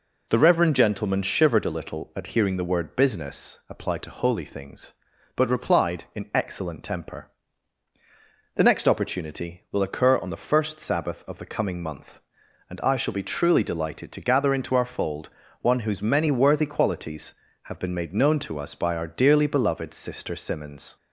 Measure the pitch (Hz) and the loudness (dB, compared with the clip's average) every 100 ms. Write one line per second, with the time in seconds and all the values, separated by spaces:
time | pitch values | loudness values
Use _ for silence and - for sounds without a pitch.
0 | _ _ _ 117 156 165 170 131 110 104 | _ _ _ 6 6 6 4 6 4 4
1 | 98 98 92 - 156 113 92 80 - 78 | -2 0 0 2 4 4 0 -4 -6 -8
2 | 76 98 90 113 101 92 87 87 78 - | -8 -10 -2 0 0 0 -2 -2 -2 0
3 | 135 104 71 - - - _ - - 82 | 0 0 -6 -4 -6 -8 _ -8 -4 -4
4 | - - 127 107 76 - 69 - - _ | -6 -2 -2 0 -4 -10 -10 -10 -10 _
5 | _ _ _ - 123 120 - 175 90 87 | _ _ _ -2 0 0 2 2 2 -2
6 | - 107 101 131 - - 90 80 - 90 | -8 -10 -2 -2 -2 -4 -6 -6 -6 -6
7 | 85 67 - _ _ _ _ _ _ _ | -6 -12 -14 _ _ _ _ _ _ _
8 | _ _ _ _ _ - 185 - - 107 | _ _ _ _ _ 2 2 4 2 2
9 | 101 - 78 - 87 85 _ 101 98 - | 0 -4 -6 -6 -8 -8 _ -2 0 2
10 | 127 131 92 87 - 151 147 - - 87 | 4 4 0 -8 0 0 2 -4 -2 -2
11 | 82 82 - 90 92 - 104 87 82 69 | -2 -8 -12 -12 -8 -4 -2 -2 -6 -6
12 | - - _ _ _ _ _ 92 - 131 | -14 -20 _ _ _ _ _ -2 0 0
13 | - 98 95 - 175 156 101 82 78 76 | -2 -4 -4 0 4 4 2 -2 -2 -4
14 | - - 90 131 139 135 - 127 120 - | -10 -6 0 2 2 -2 0 0 0 -2
15 | 82 76 82 _ - _ 120 127 107 98 | -2 -4 -10 _ -20 _ 0 2 0 -2
16 | 107 139 156 127 139 147 151 - 120 87 | 0 2 2 4 4 4 0 2 2 0
17 | - 78 - _ _ _ - 92 90 90 | -4 -4 -6 _ _ _ -12 -6 -4 -2
18 | 85 95 143 156 - 76 73 - 85 85 | -2 2 2 2 -2 -4 -6 -2 -2 0
19 | 82 - 139 151 147 143 101 82 80 - | -4 2 4 6 4 2 0 0 -4 -4
20 | - - - 87 - 80 73 71 - - | -4 -4 -6 -4 -2 -4 -6 -6 -8 -8
21 | _ | _